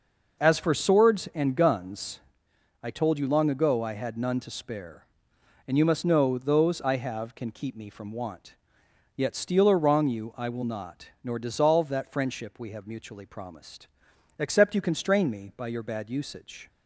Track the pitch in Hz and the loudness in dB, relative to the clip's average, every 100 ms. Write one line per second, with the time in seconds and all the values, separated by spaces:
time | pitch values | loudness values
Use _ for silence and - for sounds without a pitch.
0 | _ _ _ _ 156 160 170 143 - 196 | _ _ _ _ 4 4 0 0 4 6
1 | 226 208 - 160 139 131 170 104 92 104 | 6 4 -6 -2 -2 4 2 2 -6 -10
2 | - - _ _ _ _ _ _ 120 - | -12 -14 _ _ _ _ _ _ -12 -2
3 | 160 147 135 151 156 135 156 120 113 107 | 0 0 2 2 2 2 2 2 -2 -6
4 | 120 113 127 123 123 - - 107 85 78 | -6 -4 -2 -2 -4 -14 -10 -10 -10 -18
5 | _ _ _ _ _ _ - 135 160 156 | _ _ _ _ _ _ 0 2 4 2
6 | 175 160 135 127 131 151 165 170 135 131 | 4 4 4 0 2 4 4 0 -2 -2
7 | 127 110 113 - 117 - 135 110 104 - | -4 -6 -8 -8 -10 -6 -10 -8 -14 -12
8 | 104 110 117 87 - _ _ _ _ _ | -10 -8 -8 -10 -20 _ _ _ _ _
9 | _ - 135 - - 180 208 185 147 151 | _ -4 -4 -4 0 4 4 4 4 4
10 | 147 113 110 - 120 120 120 110 87 - | 2 -2 -8 -8 -6 -4 -6 -6 -10 -14
11 | - _ 123 120 120 113 151 160 151 135 | -20 _ -8 -6 -6 2 4 4 2 -4
12 | - 147 131 - 107 - 113 104 98 113 | -4 -2 -2 -4 -12 -10 -10 -10 -10 -12
13 | - 101 98 - 92 78 - - - _ | -12 -16 -14 -12 -12 -14 -20 -20 -20 _
14 | _ _ _ - 151 - 208 208 180 160 | _ _ _ -8 0 4 4 2 -2 -2
15 | - 202 160 104 98 - 120 117 110 110 | 2 2 2 -2 -12 -10 -6 -6 -6 -8
16 | 104 131 143 90 - - - _ | -4 -6 -6 -14 -16 -18 -20 _